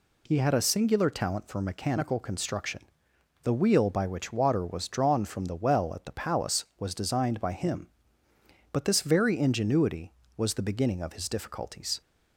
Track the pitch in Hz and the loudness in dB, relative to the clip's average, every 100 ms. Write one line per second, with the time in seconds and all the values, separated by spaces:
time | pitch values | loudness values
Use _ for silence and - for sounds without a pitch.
0 | _ _ - 151 139 131 - 202 220 214 | _ _ 0 4 4 4 2 2 2 4
1 | 170 - 92 101 - 101 98 - 143 120 | 2 2 -2 -2 -4 -4 -4 -2 -2 -2
2 | - 123 - 92 - 104 - - - _ | 0 -4 -4 -6 -4 -4 -6 -10 -16 _
3 | _ _ _ _ 127 120 214 180 104 98 | _ _ _ _ -2 2 4 6 4 2
4 | 95 92 - 113 135 110 87 90 - - | -2 -4 -6 0 2 2 -2 -6 -6 0
5 | 139 143 101 - 92 85 117 135 82 90 | 2 2 0 -4 -6 -2 2 2 0 -6
6 | - - 156 151 - - - _ 98 92 | -12 -8 -2 -2 0 -4 -4 _ -8 -4
7 | 98 - - - 90 90 175 117 - _ | -2 0 0 -2 -4 -2 -4 -4 -10 _
8 | _ _ _ _ _ _ _ 143 - - | _ _ _ _ _ _ _ -4 0 0
9 | 143 165 233 160 139 117 107 147 131 82 | 2 2 4 2 2 2 2 2 2 -2
10 | 85 _ _ - 110 - 101 104 131 90 | -10 _ _ -4 -2 0 -2 0 0 0
11 | 80 - - 107 - - - - - - | -4 -6 -6 -6 -6 -10 -10 -10 -8 -8
12 | _ _ _ | _ _ _